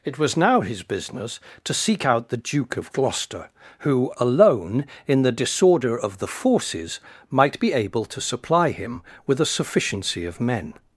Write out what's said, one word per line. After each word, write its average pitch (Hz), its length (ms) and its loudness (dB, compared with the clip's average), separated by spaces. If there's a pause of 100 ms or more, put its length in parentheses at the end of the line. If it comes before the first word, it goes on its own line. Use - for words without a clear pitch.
It 143 140 -6
was 147 180 0
now 220 260 4
his 110 200 -6
business - 580 -8 (240)
to - 120 -4
seek - 320 0
out 117 240 4
the 123 80 -2
Duke 131 400 -4
of - 160 -8
Gloucester, - 580 -2 (300)
who 131 380 0
alone, 123 680 4 (220)
in 135 160 4
the 127 80 4
disorder 127 640 2
of 101 220 -6
the 101 80 -4
forces, - 720 -2 (320)
might 135 260 2
be 226 160 0
able 110 320 -2
to - 160 -12
supply 160 480 0
him 87 320 -10 (240)
with 135 140 2
a 151 60 2
sufficiency - 760 -4
of 85 160 -8
men. 120 340 -2 (240)